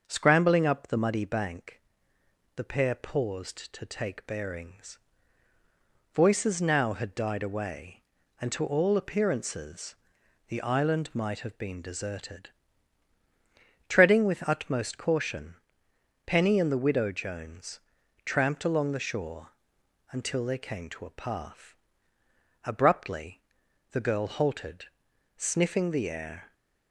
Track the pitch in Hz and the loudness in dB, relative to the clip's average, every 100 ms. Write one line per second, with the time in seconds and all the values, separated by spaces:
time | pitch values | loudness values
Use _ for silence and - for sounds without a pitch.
0 | _ - 151 160 175 170 156 135 - 117 | _ 2 6 8 8 6 4 2 0 0
1 | 113 110 104 110 98 87 - - _ _ | 2 0 -2 -2 -2 -6 -16 -20 _ _
2 | _ _ _ _ _ - 120 143 131 120 | _ _ _ _ _ -12 -6 0 0 0
3 | - 147 113 95 92 - - - 113 - | -2 -2 -2 -4 -10 -14 -16 -14 -12 -6
4 | 107 - - 107 98 85 85 92 - - | -6 -6 -8 -6 -4 -8 -12 -18 -20 -20
5 | _ _ _ _ _ _ _ _ _ _ | _ _ _ _ _ _ _ _ _ _
6 | _ - 180 208 220 175 165 151 117 98 | _ 4 6 6 0 0 2 4 2 -2
7 | 113 - 110 104 101 104 101 73 87 - | -6 -2 -2 -2 -4 -4 -6 -8 -14 -20
8 | _ _ _ _ 123 - 151 143 185 202 | _ _ _ _ -6 -4 -2 0 2 0
9 | - 202 214 127 - 85 76 - - - | 0 0 0 0 -4 -10 -12 -14 -16 -16
10 | _ _ _ _ _ 117 117 131 151 160 | _ _ _ _ _ -6 0 0 2 0
11 | 151 120 107 104 113 - 101 90 87 90 | -2 -4 -4 -4 -8 -8 -8 -8 -10 -8
12 | 104 98 - - - _ _ _ _ _ | -6 -8 -10 -16 -18 _ _ _ _ _
13 | _ _ _ _ _ _ _ _ _ - | _ _ _ _ _ _ _ _ _ 8
14 | 180 220 208 170 - 156 - 127 110 - | 8 8 4 0 0 0 0 -2 -2 -4
15 | - 160 - 80 80 85 _ _ _ _ | 0 2 0 -8 -12 -18 _ _ _ _
16 | _ _ - 170 185 208 160 131 139 135 | _ _ 0 2 4 4 2 2 2 2
17 | 107 92 101 87 80 85 - - _ _ | 0 -2 -8 -8 -10 -14 -16 -16 _ _
18 | _ _ - - 135 156 170 160 143 139 | _ _ -4 0 2 0 0 2 0 -2
19 | - 110 82 82 80 _ _ _ _ _ | -4 -6 -6 -10 -16 _ _ _ _ _
20 | _ 127 - 131 120 131 - 101 80 - | _ -8 -4 -4 -2 -4 -6 -10 -10 -12
21 | 87 - 123 98 76 - - _ _ _ | -12 -10 -6 -6 -8 -16 -20 _ _ _
22 | _ _ _ _ _ _ - 107 139 180 | _ _ _ _ _ _ -10 4 4 4
23 | - 82 78 - _ _ _ _ _ 131 | -4 -10 -10 -16 _ _ _ _ _ -2
24 | 117 107 104 - 147 135 80 85 - _ | 0 0 -2 0 0 0 -12 -14 -20 _
25 | _ _ _ _ - 165 175 190 180 151 | _ _ _ _ -4 0 0 0 0 0
26 | 92 80 78 85 - _ _ _ _ | -2 -4 -8 -12 -18 _ _ _ _